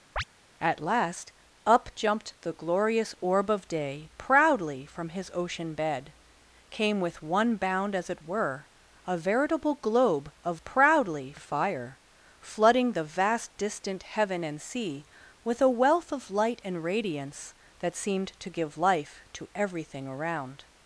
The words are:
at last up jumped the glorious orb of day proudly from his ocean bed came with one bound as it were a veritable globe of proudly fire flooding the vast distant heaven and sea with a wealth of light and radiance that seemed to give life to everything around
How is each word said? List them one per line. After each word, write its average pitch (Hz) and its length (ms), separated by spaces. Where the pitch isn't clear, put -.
at 165 200
last 180 520
up 233 260
jumped 214 480
the 160 120
glorious 208 680
orb 196 320
of 202 160
day 151 500
proudly 196 720
from 165 220
his 185 220
ocean 170 440
bed 151 400
came 214 280
with 175 220
one 202 360
bound 190 360
as 180 160
it 170 160
were 160 420
a 185 120
veritable 277 580
globe 214 560
of 170 200
proudly 208 760
fire 143 600
flooding 240 520
the 165 120
vast 196 540
distant 202 420
heaven 190 420
and 151 160
sea 156 460
with 233 180
a 262 80
wealth 269 420
of 269 200
light 220 340
and 180 180
radiance 165 680
that 175 160
seemed 190 340
to - 100
give 160 300
life 170 420
to - 200
everything 170 540
around 139 580